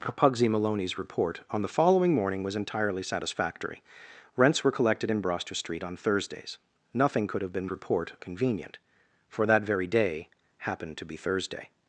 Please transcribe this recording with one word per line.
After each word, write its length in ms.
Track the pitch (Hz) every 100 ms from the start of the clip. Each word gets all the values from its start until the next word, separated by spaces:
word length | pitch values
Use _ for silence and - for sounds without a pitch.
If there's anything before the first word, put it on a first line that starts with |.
| -
Pugsy 400 | - 143 120 120
Maloney's 480 | 107 107 104 92 -
report 440 | 90 - 90 - -
on 100 | 110
the 60 | 101
following 480 | - 170 190 180
morning 260 | 139 98 95
was 140 | 98
entirely 480 | 104 101 110 107 95
satisfactory. 800 | 92 92 87 - 87 - 80 78 _ - - - -
Rents 280 | - 131 -
were 80 | 143
collected 400 | - 117 110 110
in 100 | 107
Broster 340 | 92 87 -
Street 300 | 92 - 82
on 120 | 90 90
Thursdays. 640 | 110 101 87 - - - _ _ _
Nothing 340 | 117 143 123 101
could 140 | 101
have 100 | 95
been 140 | 92 92
report 440 | 92 - 98 82 -
convenient, 640 | - 90 127 98 - - _ _ _ _ _
for 180 | - 107
that 160 | 110
very 240 | 104 98 90
day 400 | 113 98 78 - _ _ _
happened 380 | - 92 82 76
to 60 |
be 120 | 80 78
Thursday. 540 | - 95 - 82 - _